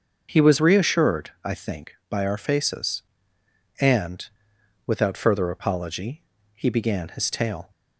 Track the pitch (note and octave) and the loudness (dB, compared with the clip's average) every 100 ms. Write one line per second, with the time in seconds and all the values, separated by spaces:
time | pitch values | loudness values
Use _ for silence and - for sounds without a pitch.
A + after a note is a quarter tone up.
0 | _ _ - D#3+ D3+ C#3+ D#3+ G3 E3+ - | _ _ 0 6 6 6 6 4 4 2
1 | C#3 D#2+ - _ G2 F#2 - D#2+ C#2+ _ | 2 0 -8 _ -8 -8 -8 -10 -12 _
2 | _ G#2 G2 G#2 - C#3+ - B1+ - - | _ -4 -2 -4 -2 -2 -2 -6 -8 -10
3 | _ _ _ _ _ _ _ - C#3 A#2+ | _ _ _ _ _ _ _ 0 2 2
4 | F2 F2+ - _ _ _ _ _ - A2 | -2 -10 -16 _ _ _ _ _ -4 0
5 | G2+ G2 - G2+ F2 E2 A2 F2+ F2 F2+ | 0 2 0 2 -2 -2 -4 -2 -6 -8
6 | G#2 D#3 _ _ _ _ B2+ A2+ A2+ G2 | -10 -10 _ _ _ _ -2 0 -2 -4
7 | E2+ - - - A#2 E2+ - _ _ | -6 -8 -8 -4 -4 -4 -12 _ _